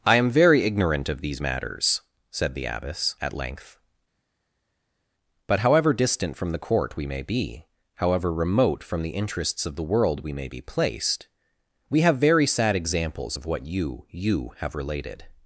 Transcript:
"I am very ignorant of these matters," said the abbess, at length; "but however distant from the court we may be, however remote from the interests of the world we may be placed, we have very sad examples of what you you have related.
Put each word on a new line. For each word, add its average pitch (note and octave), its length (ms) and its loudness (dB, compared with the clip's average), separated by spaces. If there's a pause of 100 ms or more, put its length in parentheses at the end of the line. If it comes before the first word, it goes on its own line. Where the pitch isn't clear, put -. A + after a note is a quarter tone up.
"I A2 120 6
am A#2+ 160 4
very D#3 320 6
ignorant E2+ 460 2
of C#2 120 -4
these C#2+ 220 -4
matters," B1+ 640 -2 (280)
said C#2 240 -2
the C2+ 100 -4
abbess, A#1 580 -6
at C#2+ 100 -4
length; - 460 -10 (1700)
"but G2+ 140 2
however D3 320 4
distant G#2 460 0
from F2 140 -2
the E2 60 -4
court F2 380 -2
we D2+ 100 -4
may C#2 160 -6
be, D#2 440 -4 (300)
however F2+ 360 2
remote E2+ 500 2
from E2+ 200 -4
the E2 120 -6
interests G2 520 -4
of D2+ 100 -6
the D#2+ 120 -4
world E2+ 360 2
we D2 80 -6
may C#2 160 -6
be B1 140 -12
placed, - 640 -4 (640)
we D#3 100 4
have E3 160 6
very D3+ 300 4
sad A2 280 0
examples E2 600 -2
of C#2+ 140 -8
what C#2 180 -2
you D#2 440 -4
you F2 480 -2
have D2+ 180 -6
related. C#2+ 500 -6 (200)